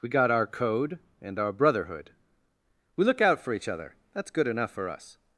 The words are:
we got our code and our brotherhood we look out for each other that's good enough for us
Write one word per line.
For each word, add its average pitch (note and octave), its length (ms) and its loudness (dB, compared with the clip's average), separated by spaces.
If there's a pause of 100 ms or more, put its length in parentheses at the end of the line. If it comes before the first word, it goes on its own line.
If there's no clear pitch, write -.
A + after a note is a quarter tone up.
we A#2+ 80 -8
got B2+ 220 2
our A2+ 160 2
code B2 520 -2 (220)
and G2 160 -8
our G#2 140 0
brotherhood G2 600 0 (840)
we F3+ 100 4
look B3+ 160 2
out F#3 180 4
for B2 140 -4
each G#2 160 -4
other E2 260 -8 (180)
that's - 180 -8
good D3 160 2
enough A#2 240 -2
for F#2+ 200 -6
us - 300 -12 (180)